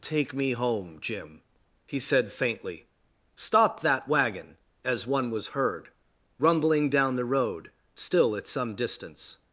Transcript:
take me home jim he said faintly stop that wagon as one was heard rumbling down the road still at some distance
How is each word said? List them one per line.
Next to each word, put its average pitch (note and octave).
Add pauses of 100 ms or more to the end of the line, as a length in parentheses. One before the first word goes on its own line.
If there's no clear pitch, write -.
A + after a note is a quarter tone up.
take D3+
me C3+
home A2
jim D#2+ (420)
he C#3
said B2+
faintly G#2 (480)
stop -
that C#3
wagon G#2+ (280)
as A#2+
one B2+
was A2
heard G#2 (500)
rumbling D3+
down C3+
the B2
road A#2+ (260)
still B2+
at F#2+
some A#2
distance - (140)